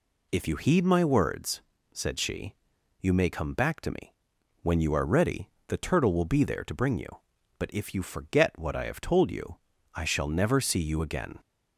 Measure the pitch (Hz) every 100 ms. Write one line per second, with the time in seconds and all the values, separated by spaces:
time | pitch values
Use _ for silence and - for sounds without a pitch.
0 | _ _ _ 92 - 73 123 175 180 180
1 | 165 123 80 50 - - _ _ _ -
2 | 76 65 - 90 107 _ _ _ _ _
3 | 92 90 87 - 73 69 143 160 - 50
4 | - _ _ _ _ _ 85 85 78 73
5 | 69 131 180 - - _ - 95 - 180
6 | 120 85 85 143 135 50 - - 131 101
7 | - - _ _ _ _ 87 104 - 98
8 | 90 - 71 143 156 - 78 65 113 -
9 | - 180 139 - - - _ _ _ -
10 | 80 - 73 80 107 135 - 98 76 78
11 | 76 69 55 - _ _ _